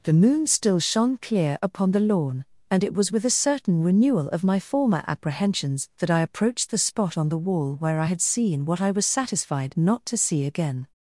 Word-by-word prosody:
The 160 - +1
moon 265 - +5
still 210 -8 +3
shone 230 +10 +1
clear 170 -12 -2
upon 195 -1 -1
the 205 - +2
lawn, 155 -11 -1 0.3
and 190 0 +2
it 205 - -2
was 205 -2 +1
with 225 0 -1
a 250 - +1
certain 235 - +2
renewal 190 - +3
of 170 - -4
my 190 +1 +2
former 275 0 0
apprehensions 150 -2 -3
that 175 - -2
I 165 -1 +3
approached 215 +9 -2
the 225 - -2
spot 190 -2 0
on 155 -1 0
the 165 - -2
wall 160 -5 -3
where 160 -1 -1
I 160 - 0
had 175 +1 -2
seen 195 -13 +1
what 175 +4 -2
I 195 0 +1
was 200 -1 0
satisfied 155 - -2
not 210 +9 +1
to 235 - -4
see 160 -9 +1
again. 140 -4 -5
185 Hz, 210 wpm, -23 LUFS, 160-215 Hz, 0.3 s, moon